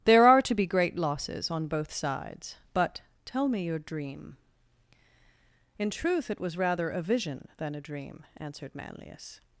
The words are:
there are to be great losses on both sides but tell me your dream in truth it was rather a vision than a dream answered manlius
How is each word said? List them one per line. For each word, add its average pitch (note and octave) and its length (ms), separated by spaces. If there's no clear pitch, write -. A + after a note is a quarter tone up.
there A3+ 200
are C4 160
to B3 140
be G3 100
great F3+ 320
losses D3+ 540
on D#3+ 160
both D3+ 260
sides - 600
but - 280
tell C#4 240
me G#3 180
your E3 120
dream D3 600
in G#3 140
truth E4+ 400
it G3+ 80
was F3 180
rather F3+ 320
a E3+ 140
vision F#3 540
than D3+ 180
a D3 100
dream C#3+ 400
answered C#3+ 360
manlius - 680